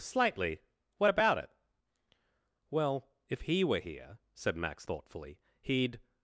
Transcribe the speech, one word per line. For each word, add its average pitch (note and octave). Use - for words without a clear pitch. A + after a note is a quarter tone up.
"Slightly. G2
What G3+
about F#3+
it?" -
"Well... C#3+
if -
he F#3
were G#2+
here," C#2+
said F#2+
Max E2
thoughtfully, D2
"he'd B2+